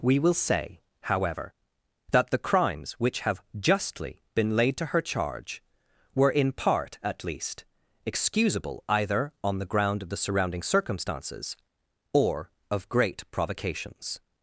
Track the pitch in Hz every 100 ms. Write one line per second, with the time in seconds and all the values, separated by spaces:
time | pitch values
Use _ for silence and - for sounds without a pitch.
0 | 123 139 165 170 - 90 - 87 _ _
1 | - 95 92 78 69 _ _ _ _ _
2 | - 127 127 127 - 190 139 76 - -
3 | 120 - 110 95 _ 107 98 196 - -
4 | 71 - _ - 107 110 123 131 156 170
5 | - - 73 60 - - _ _ _ _
6 | _ - 135 147 135 - 202 113 69 -
7 | 104 - 92 73 - - _ _ _ _
8 | - - - 214 226 107 76 64 - 107
9 | 101 104 147 _ 101 98 95 104 101 104
10 | 90 95 - 98 92 87 - 196 196 95
11 | - 71 - 55 - - _ _ _ _
12 | _ 147 107 76 - _ _ 101 - 120
13 | 107 - - - 85 95 95 78 - -
14 | - - _ _